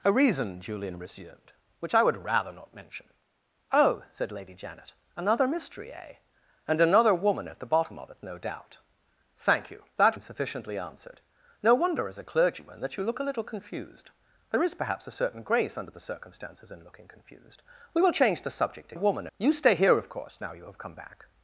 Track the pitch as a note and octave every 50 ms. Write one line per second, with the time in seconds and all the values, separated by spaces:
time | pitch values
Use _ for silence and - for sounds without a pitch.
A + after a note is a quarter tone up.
0 | _ G3+ G3+ B3+ D4 C4 B2+ C3+ A#2+ G2+ F2+ F2+ F2+ - G#2+ G2+ G2+ F#2+ F2+ F2
1 | F2+ F2+ - - F2+ E2 - _ _ - _ _ _ _ _ _ - E3 - A3+
2 | A#3 F3 B2+ G2+ F2 G2+ A2+ A2 F#2 F2+ F2 F2 E2+ _ _ G#2 F2 - - -
3 | - _ _ _ _ _ _ _ _ _ _ _ _ _ - C#4+ C#4+ F#3 G#2 -
4 | - - - - B2+ G#2 G#2+ G2+ G2 F2+ F#2 - - F#2+ E2 - - - _ _
5 | _ _ _ F3 F3 G3+ A3+ A#3 C4 B3+ D#4 E4+ - - - - D#2+ C#2+ - -
6 | - - - _ _ _ _ _ _ _ _ _ _ - D#3 D#3 E3+ E3 F3+ G#3+
7 | A#3 A3+ F#3+ E3+ F#3 G#3 F3+ A2+ F#2 D#2 D#2+ _ C3+ A#2 D#3 E3 D#3+ - G2+ D2
8 | B1+ - - _ - F#2+ F2+ F2 - G#2+ D#2+ - - _ - - _ _ _ _
9 | _ _ _ _ _ _ _ _ - G3+ E3 A#2 - - - - - _ _ -
10 | G3 A3 - - - - - - C#3 - - B2+ G#2+ G#2+ G#2 G2 F2+ D#2+ C2+ -
11 | - - - - _ _ _ _ _ _ _ _ - A3 A#3+ B3+ E4 F4+ E4+ -
12 | A2 F#2+ F#2+ G2 F#2+ - - D#3 F3 F3+ - - C#3+ - - F#2+ A#2+ C#3 - -
13 | F#3+ G#3+ A#3 A#3 C#4 C#4 C4+ A#3 G#3 - A3+ G3+ - - - - - - G#1+ -
14 | - - _ _ _ _ _ _ _ _ - A#3+ E4 F4 - - C#3 G#2+ F#2+ -
15 | - - - - C#3 A2 - A2+ A2 - A3 B3 F3+ G#2+ - A#2+ G2 - - -
16 | - - F#2 D#2+ - G2 F#2 - G#2 D#2+ E2+ - - F#2+ G2 E2+ E2+ F2 - -
17 | F#2+ A2 - - _ - B2+ - - - - - _ _ - - - - _ E4
18 | F4+ F4+ C#4+ - C4+ A3 F3 - - C3+ - - A#2 - - - - - - -
19 | F#3+ G#3 E3 G#2+ F2+ E2 _ _ F#3+ C4+ D#4+ - - B3 G3 - F#3+ F#3+ D#3+ A2+
20 | - - - G2+ - - - - G#2+ E2+ E2+ E2+ F2 E2+ E2 - - - E2 E2+
21 | D#2+ - - _ - _ _ _